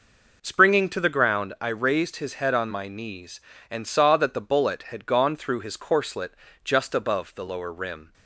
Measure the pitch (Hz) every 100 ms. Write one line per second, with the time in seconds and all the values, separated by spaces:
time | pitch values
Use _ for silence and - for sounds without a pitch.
0 | _ _ _ _ - - 190 202 190 196
1 | 170 139 120 104 98 - 117 110 127 151
2 | 165 - 139 - 135 123 113 101 98 101
3 | 113 95 87 - - - - 113 107 -
4 | 147 151 135 123 101 143 123 90 - 110
5 | - 123 139 151 - 123 104 - - 156
6 | - - 90 _ - - - 135 - 131
7 | 110 101 85 - 92 90 87 85 92 80
8 | 80 _